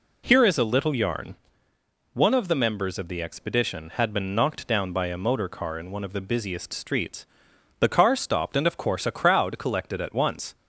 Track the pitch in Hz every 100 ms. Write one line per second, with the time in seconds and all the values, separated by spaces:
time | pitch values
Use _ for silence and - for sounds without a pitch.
0 | _ _ - 254 226 156 113 123 156 131
1 | 98 - - - _ _ _ _ _ _
2 | _ 120 180 254 180 151 117 104 95 90
3 | 87 87 82 - - 120 117 85 80 -
4 | 117 104 95 101 143 - - 107 92 90
5 | 90 87 101 127 92 - 85 80 90 101
6 | 98 101 92 120 104 87 - - - 131
7 | 85 - - _ _ _ _ _ 113 -
8 | 208 262 - 85 80 139 160 - 117 92
9 | 120 - 175 185 92 - 135 98 - 92
10 | 87 113 139 80 - -